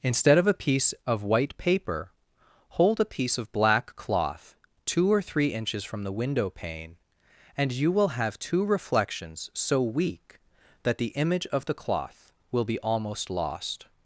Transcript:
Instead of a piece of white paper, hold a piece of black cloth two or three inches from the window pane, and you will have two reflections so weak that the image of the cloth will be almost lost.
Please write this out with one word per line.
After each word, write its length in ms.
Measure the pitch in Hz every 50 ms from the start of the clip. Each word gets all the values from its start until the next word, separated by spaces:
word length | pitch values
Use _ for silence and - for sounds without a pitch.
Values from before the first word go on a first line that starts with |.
| -
Instead 340 | 127 120 - - 143 147
of 100 | 170 180
a 60 | 208 196
piece 400 | _ - 143 135 135 - - - - _
of 180 | - 117 104 101
white 320 | 101 107 117 139 143 -
paper, 540 | - - 175 180 190 _ - 85 78 - - _ _ _ _ _ _ _ _ _ _ _ _
hold 300 | - - 170 202 220 214
a 60 | 214
piece 320 | - - - 127 120 -
of 140 | - 110 -
black 440 | - 104 110 107 107 117 - - -
cloth 600 | - - - 107 90 80 73 76 - - - _ _ _ _ _ _ _
two 260 | - - 170 180 196
or 100 | 214 208
three 320 | 190 - - 151 147 139 -
inches 300 | 113 110 - - 104 -
from 200 | - - 104 101
the 80 | 98
window 380 | 98 107 120 135 143 127 107 92
pane, 460 | _ - - 82 82 80 80 82 85 _ _ _ _ _ _ _ _ _ _ - _
and 160 | - 143 135
you 200 | 123 127 143 165
will 180 | 180 202 208 180
have 300 | 123 123 117 110 - -
two 260 | - - - 180 202
reflections 840 | 202 208 185 - - 131 113 101 - - - 90 82 80 - - - _
so 280 | - - - 143 131
weak 580 | 127 113 113 143 185 147 - - _ - - - _ _ _ _ _ _ _ _ _
that 140 | 120 120
the 160 | - 120 110 -
image 320 | 143 151 165 175 180 -
of 180 | - - 139 -
the 80 | - 147
cloth 600 | - - - 98 82 69 - - - - - _ _ _ _
will 140 | - 123 113
be 140 | 107 110 -
almost 500 | - 110 113 113 107 104 104 - - -
lost. 560 | 95 87 82 73 71 - - - - - - _ _ _ _